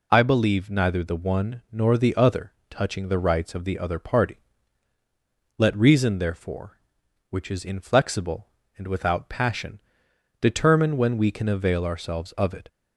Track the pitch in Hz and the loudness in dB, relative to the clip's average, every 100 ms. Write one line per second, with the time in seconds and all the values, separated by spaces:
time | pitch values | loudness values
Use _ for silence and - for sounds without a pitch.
0 | _ 113 120 131 110 98 95 101 92 90 | _ 4 6 4 4 0 -2 0 0 0
1 | 87 85 92 95 104 117 _ 110 110 120 | -4 -4 -2 -2 -2 -8 _ -2 2 4
2 | 120 - 127 - - _ _ - 101 - | 2 4 2 2 -10 _ _ -6 -6 -4
3 | 95 95 90 82 85 92 90 90 87 82 | -2 0 2 0 -2 -6 -6 -6 -4 -6
4 | - 120 - - _ _ _ _ _ _ | 0 0 0 -4 _ _ _ _ _ _
5 | _ _ _ _ _ - 107 104 123 147 | _ _ _ _ _ 0 0 4 4 6
6 | 123 95 87 82 - - 98 _ _ _ | 2 -2 -4 -6 -12 -12 -14 _ _ _
7 | _ _ _ 95 - 95 - 95 - 127 | _ _ _ -10 -6 -8 -8 -10 2 2
8 | - - 85 80 - _ _ - 95 95 | 2 -6 -6 -8 -12 _ _ -14 -6 -4
9 | 90 90 - - 123 - - 104 _ _ | -2 -2 -6 -4 -4 -4 -12 -16 _ _
10 | _ _ _ _ 120 - 156 160 156 143 | _ _ _ _ -2 2 2 4 2 0
11 | 120 117 107 - 107 98 92 87 87 85 | 0 2 0 0 -2 0 0 0 -2 -6
12 | - 82 85 - 98 95 - _ _ | -6 -8 -8 -4 -4 -4 -18 _ _